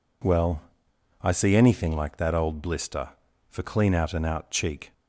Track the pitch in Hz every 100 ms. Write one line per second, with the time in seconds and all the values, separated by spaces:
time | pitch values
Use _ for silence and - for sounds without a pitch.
0 | _ _ 95 85 85 78 - _ _ _
1 | _ _ 95 90 101 101 123 98 85 78
2 | 73 - 82 82 80 78 73 80 - 76
3 | 65 _ _ _ _ - - 110 104 87
4 | 80 82 80 80 - - 82 71 - _